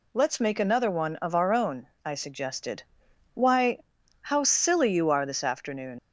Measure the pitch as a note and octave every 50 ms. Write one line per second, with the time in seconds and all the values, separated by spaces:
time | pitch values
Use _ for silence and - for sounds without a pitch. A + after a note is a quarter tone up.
0 | _ _ _ G#3+ C#4+ D#4 - - A#3+ G#3+ G#3 A3 G#3 F#3+ A3 B3+ B3 G#3+ F3+ E3
1 | D#3+ D#3 D#3+ - - E3+ E3 E3+ F3+ F#3 G#3+ A#3+ A#3 E3 C3+ B2+ - _ _ _
2 | _ D#3 D3 C3+ - D3 C3+ - C3+ C3 C3 - - B2 G#2 - - _ _ _
3 | _ _ _ _ _ _ _ - B3 B3+ B3+ B3+ B3+ B3 - - _ _ _ _
4 | _ _ _ _ - - C#4+ D4 C#4 - - - - E4+ F4+ E4+ C#4 A3 F#3 E3+
5 | E3 D#3 D3 C#3+ C#3+ C3+ C#3 - - C3 B2 - - D3+ C#3 C3+ C3 C3 B2 B2
6 | _ _